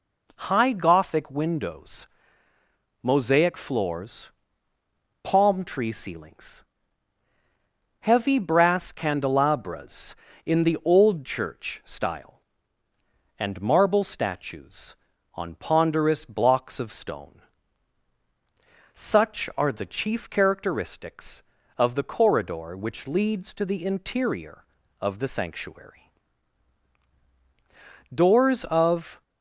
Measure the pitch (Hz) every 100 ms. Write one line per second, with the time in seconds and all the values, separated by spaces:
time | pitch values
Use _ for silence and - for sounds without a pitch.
0 | _ _ _ - - 196 262 208 160 180
1 | 185 156 - 139 160 160 92 78 - -
2 | - _ _ _ _ _ _ _ _ _
3 | 120 139 117 139 170 - - 123 95 82
4 | 104 - - _ _ _ _ _ _ _
5 | _ _ - 190 202 190 180 - 113 110
6 | - 82 78 _ - - _ _ _ _
7 | _ _ _ _ _ _ _ _ _ _
8 | - 240 254 269 170 165 170 180 - -
9 | 160 147 135 135 147 147 92 78 67 -
10 | - - _ - - 165 165 160 160 180
11 | 214 175 131 - 90 - - - - -
12 | 92 78 - _ _ _ _ _ _ _
13 | _ _ _ _ 101 87 104 156 196 202
14 | 196 - 104 90 - 80 69 - - -
15 | _ _ _ - 85 85 - 160 160 156
16 | 156 156 - 107 120 127 - - 113 -
17 | - 73 71 - _ _ _ _ _ _
18 | _ _ _ _ _ _ _ _ _ -
19 | - 208 226 - - - 143 110 98 -
20 | 214 226 - - 196 190 202 131 87 -
21 | 87 - - - _ _ _ - 120 127
22 | - - 226 135 92 82 82 95 107 -
23 | 135 170 214 214 - - 190 196 180 196
24 | - 254 254 104 78 - _ _ _ _
25 | 101 98 131 - 87 - - - - _
26 | _ _ _ _ _ _ _ _ _ _
27 | _ _ _ _ _ _ _ _ - -
28 | _ 123 180 226 262 254 - 165 165 170
29 | - - _ _